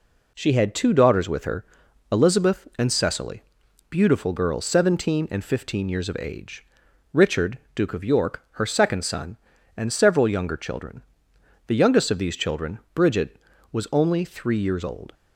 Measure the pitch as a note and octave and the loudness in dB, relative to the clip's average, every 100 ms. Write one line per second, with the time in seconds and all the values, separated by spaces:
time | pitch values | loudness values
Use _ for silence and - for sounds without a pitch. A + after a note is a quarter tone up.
0 | _ _ _ - - B2 G#2 - B3 D#3 | _ _ _ -4 0 2 2 0 2 6
1 | B2+ G2 E2+ D2 - - - _ _ _ | 6 4 0 -4 -4 -8 -10 _ _ _
2 | _ G#2 D#3+ F#3+ F#3 F#3+ - - A#2+ - | _ 2 4 4 0 -2 -8 -4 -2 0
3 | F2 - A#1+ - _ _ _ _ _ D#3+ | -2 -4 -10 -12 _ _ _ _ _ 0
4 | G3+ B2+ F#2 F2 F2+ C2 - F3 F3+ F3 | 2 4 0 -2 -2 -2 0 2 2 0
5 | - D#3 D#3 G2 - B2+ - G#2 F#2+ F#2 | 0 -2 -2 -6 -4 -6 -4 -4 -2 -4
6 | F2+ - - G1+ A1+ - _ _ _ _ | -4 -6 -8 -10 -16 -20 _ _ _ _
7 | _ C#3 F#3+ - F2+ B2+ _ - G2+ F2 | _ 2 4 4 -2 -4 _ -4 -4 -4
8 | G2 C3+ E2+ - _ - A2 - G#3 F#2+ | 0 0 0 -6 _ -6 -4 0 0 0
9 | - F2 E2+ A2 _ _ _ - A2 - | -4 -8 -10 -16 _ _ _ -8 -6 4
10 | G#3 E3 A2+ G2 F2+ D#2+ - B1 - - | 4 4 2 0 -4 -6 -6 -10 -10 -16
11 | _ _ _ _ _ _ - A2+ G#3 B3+ | _ _ _ _ _ _ -4 2 4 4
12 | - F#2+ F#2 - - D2+ D#2 G#2 _ - | 2 -2 -2 -4 -4 -4 -6 -8 _ 0
13 | F3 G#2+ D2+ _ _ _ _ A2+ - D3 | 2 2 -4 _ _ _ _ -8 -2 0
14 | D#3+ E3+ F3 - A#2+ A2+ G2 F2+ E2+ A1+ | 2 0 -4 -6 -2 0 0 -2 -6 -10
15 | - _ _ | -16 _ _